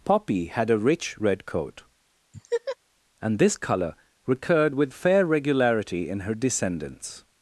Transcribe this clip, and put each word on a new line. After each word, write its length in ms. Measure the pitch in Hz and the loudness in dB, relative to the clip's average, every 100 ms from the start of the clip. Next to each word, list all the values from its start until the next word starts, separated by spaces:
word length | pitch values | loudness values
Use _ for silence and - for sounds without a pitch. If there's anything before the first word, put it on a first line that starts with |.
Poppy 420 | - 202 - 98 82 | 2 0 2 -2 -2
had 220 | - 113 | -2 2
a 100 | 110 | 2
rich 380 | 117 170 - - | 2 0 -4 -2
red 260 | 107 95 | 0 0
coat, 380 | - 90 71 - _ _ _ _ _ - _ 466 - 523 _ _ _ _ | -2 -6 -6 -12 _ _ _ _ _ -20 _ -4 -4 -12 _ _ _ _
and 180 | 110 107 | -4 2
this 180 | 196 - | 2 2
colour 380 | - 95 82 - _ _ - | -2 -2 -2 -8 _ _ -4
recurred 480 | 131 - 165 151 | -2 2 2 2
with 200 | 135 143 | 0 -2
fair 360 | - 180 190 | 0 2 4
regularity 840 | 180 156 143 135 123 113 101 87 78 | 4 0 0 2 4 2 0 -4 -4
in 120 | 98 | -6
her 140 | 92 | -4
descendants. 880 | 110 127 - 98 87 71 65 - - _ _ | -2 -2 0 -2 -4 -8 -12 -16 -18 _ _